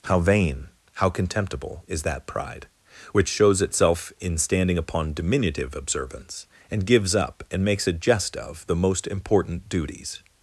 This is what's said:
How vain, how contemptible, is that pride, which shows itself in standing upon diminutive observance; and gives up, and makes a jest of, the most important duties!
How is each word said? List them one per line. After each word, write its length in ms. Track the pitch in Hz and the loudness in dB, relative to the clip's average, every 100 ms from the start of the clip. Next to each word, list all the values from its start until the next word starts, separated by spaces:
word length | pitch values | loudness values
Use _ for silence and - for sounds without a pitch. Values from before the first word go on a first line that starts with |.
How 140 | - 92 | 2 2
vain, 480 | 87 104 85 67 62 _ _ | 4 4 2 -2 -12 _ _
how 140 | - 95 | -2 -2
contemptible, 720 | - 90 110 95 67 - 87 - | 0 -2 -2 -4 -8 -10 -12 -8
is 160 | 82 | -6
that 240 | 78 67 - | -4 -6 -8
pride, 400 | - 110 - - _ _ - - | -8 -8 -12 -18 _ _ -20 0
which 160 | 104 95 | 2 2
shows 320 | - 104 98 | 4 4 6
itself 520 | 98 - 87 85 - - | 0 4 4 4 -4 -8
in 180 | 92 80 | -4 -2
standing 400 | - 95 90 85 | 0 2 2 0
upon 340 | 82 85 78 | 0 -2 -2
diminutive 600 | 76 82 139 98 73 64 | -2 0 0 0 -2 -6
observance; 720 | 69 69 - 64 58 - - - _ _ | -8 -6 -6 -6 -12 -14 -18 -18 _ _
and 160 | 104 95 | -4 4
gives 280 | 120 95 | 4 6
up, 280 | 98 65 - - | 0 0 -6 -6
and 140 | 90 | 0
makes 220 | 101 101 - | 0 2 0
a 60 | |
jest 440 | 82 117 113 - - | 0 0 0 0 -8
of, 280 | - 78 - | -12 -14 -4
the 100 | 85 | 0
most 300 | 95 92 - | 2 0 -4
important 600 | 98 - 101 - 85 - | -8 2 2 2 -6 -4
duties! 540 | 92 73 - - - _ _ | -4 -4 -8 -14 -14 _ _